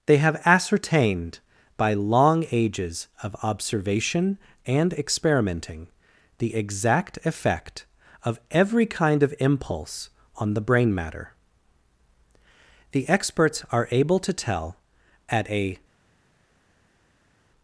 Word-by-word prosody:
They 150 Hz, -1 st, +7 dB
have 155 Hz, +2 st, +2 dB
ascertained, 160 Hz, -, +3 dB, 0.4 s
by 110 Hz, -1 st, +2 dB
long 130 Hz, +11 st, +4 dB
ages 95 Hz, -7 st, -2 dB, 0.2 s
of 105 Hz, 0 st, -8 dB
observation 110 Hz, -, -1 dB, 0.3 s
and 155 Hz, +8 st, +1 dB
experimenting, 100 Hz, -, -1 dB, 0.5 s
the 115 Hz, -1 st, -3 dB
exact 110 Hz, -, -1 dB
effect 160 Hz, -1 st, -3 dB, 0.4 s
of 120 Hz, -1 st, -4 dB
every 200 Hz, +8 st, +4 dB
kind 155 Hz, -8 st, +2 dB
of 145 Hz, 0 st, +3 dB
impulse 130 Hz, -, -2 dB, 0.3 s
on 105 Hz, -1 st, -2 dB
the 115 Hz, -, -2 dB
brain 120 Hz, 0 st, +3 dB
matter. 80 Hz, -4 st, -8 dB, 1.6 s
The 135 Hz, -2 st, -2 dB
experts 165 Hz, -4 st, +2 dB
are 120 Hz, -1 st, +1 dB
able 145 Hz, +10 st, +3 dB
to 195 Hz, +1 st, -3 dB
tell, 80 Hz, -, -5 dB, 0.5 s
at 110 Hz, -4 st, -1 dB
a 100 Hz, -3 st, -3 dB
120 Hz, 100 wpm, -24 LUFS, 105-160 Hz, 1.6 s, They